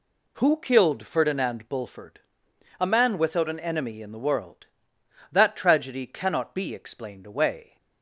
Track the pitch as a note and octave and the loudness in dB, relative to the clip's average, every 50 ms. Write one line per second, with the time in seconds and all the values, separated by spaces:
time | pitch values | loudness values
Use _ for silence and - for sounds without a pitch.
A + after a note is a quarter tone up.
0 | _ _ _ _ _ _ _ - B3 D4 D#4 D#4 - - B3 A3+ F#3+ D#3+ C#3+ A2+ | _ _ _ _ _ _ _ 0 2 2 2 0 0 4 6 6 6 6 2 -2
1 | - - - E3 D#3+ D3+ C#3+ C#3 C3 B2 A#2+ A2+ - _ C#3 C3 B2 - - - | -10 -4 0 2 2 2 2 0 -2 -2 -4 -6 -8 _ -4 -4 -4 -6 -10 -16
2 | G2 - _ - _ _ _ _ _ _ _ _ _ _ - _ F#3 F#3 G#3 A#3 | -16 -16 _ -20 _ _ _ _ _ _ _ _ _ _ -4 _ -2 2 2 2
3 | B3 B3 G#3+ D#3+ D#3+ E3 - F3 D#3+ D#3 D#3+ D#3+ D#3+ E3+ E3 D#3+ C#3 A#2 G#2+ G#2+ | 2 2 2 0 0 0 2 0 -2 -2 -4 -6 -4 -4 -4 -2 -4 -4 -8 -10
4 | G#2+ G#2 G#2+ A2 B2 D3 C#3+ A#2+ F#2 E2+ - _ - _ _ _ _ _ _ _ | -12 -12 -12 -4 0 0 0 0 -2 -8 -18 _ -20 _ _ _ _ _ _ _
5 | _ _ _ - - _ - F#3 G#3+ G#3 - - - F#3 D#3+ D3+ B2 C3 A#2+ C3+ | _ _ _ -20 -20 _ 4 4 4 4 2 0 4 4 4 4 2 -6 -8 -8
6 | C3 A2+ - - F3+ F#3+ D#3 C3+ A#2+ - _ F#3 G3 D3+ A2+ F#2+ _ - - - | -10 -10 -10 -4 -4 -2 -2 -2 -4 -4 _ -6 -6 -6 -8 -8 _ -12 -10 -10
7 | A#2 G#2+ G2+ G2 F#2+ G#2 G#2 C3 D#3 C3+ F#2 D#2 D2+ _ _ _ _ _ _ _ | -10 -12 -12 -14 -16 -10 -2 0 0 0 -2 -6 -16 _ _ _ _ _ _ _